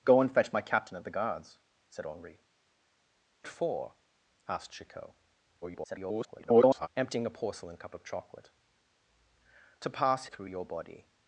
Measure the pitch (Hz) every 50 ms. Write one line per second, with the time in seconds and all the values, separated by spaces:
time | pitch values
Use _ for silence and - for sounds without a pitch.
0 | _ - 127 131 131 131 - 131 107 - - 107 - - 123 110 - - 95 90
1 | 104 101 82 95 107 117 90 80 78 - - _ _ _ _ _ _ _ - -
2 | 87 78 76 - 85 85 85 _ _ _ _ _ _ _ _ _ _ _ _ _
3 | _ _ _ _ _ _ _ _ - - - - 170 165 117 71 65 - _ _
4 | _ _ _ _ _ _ _ _ _ - 92 90 - - - - - _ - -
5 | - - _ _ _ _ _ _ _ _ _ _ 85 87 87 - 78 - - -
6 | 95 92 107 110 120 - - - - - 120 117 120 131 135 - 147 - _ 131
7 | 131 120 - 120 117 110 - - - 101 92 - - 85 85 - - 90 - 82
8 | _ - - 92 - _ - - - - _ _ _ _ _ _ _ _ _ _
9 | _ _ _ _ _ _ _ _ _ _ _ - - - _ _ - - - -
10 | 147 131 131 131 - - - - 98 95 92 92 90 - 82 82 80 - 82 -
11 | _ _ _ _ _